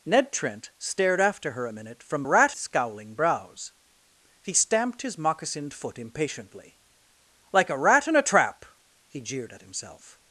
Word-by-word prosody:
Ned 270 +4 +3
Trent - - -5
stared 185 0 +1
after 195 -6 +1
her 125 -1 -6
a 115 - -11
minute 110 +2 -16
from 150 -2 -5
rat 285 - +6
scowling 110 -2 -4
brows. - - -2 0.7
He 195 - -8
stamped 235 +7 +3
his 255 -7 -7
moccasined 155 -2 -3
foot - - -11
impatiently. 120 -3 -9 0.7
"Like 190 -2 +4
a - - -3
rat 280 - +6
in 320 - +2
a 290 - +7
trap!" 290 - +3 0.4
he 145 - -13
jeered 125 -1 -8
at - - -20
himself. 95 0 -12
155 Hz, 155 wpm, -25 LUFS, -, 0.7 s, a